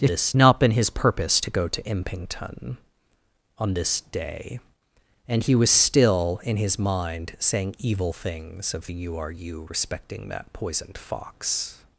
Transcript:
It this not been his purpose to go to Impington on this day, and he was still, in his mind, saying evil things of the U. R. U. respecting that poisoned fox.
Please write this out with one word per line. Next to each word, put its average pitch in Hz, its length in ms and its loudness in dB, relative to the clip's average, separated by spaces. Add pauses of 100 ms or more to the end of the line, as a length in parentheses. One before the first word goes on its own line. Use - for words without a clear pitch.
It 139 80 4
this - 300 0
not 131 240 8
been 117 120 6
his 113 180 2
purpose - 500 2
to - 140 -2
go 87 160 0
to - 160 -6
Impington 98 920 -6 (840)
on 104 140 0
this 85 260 -2
day, 80 580 -8 (720)
and 113 160 2
he 135 100 4
was 117 160 6
still, 95 720 4
in 113 140 -2
his 101 240 0
mind, 87 580 -2
saying 98 400 -2
evil 98 340 0
things 82 640 -8
of - 140 -8
the 90 60 -8
U. 87 220 -6
R. 78 140 -6
U. 82 400 -10
respecting - 580 -6
that - 240 -10
poisoned - 460 -8
fox. - 840 -8 (160)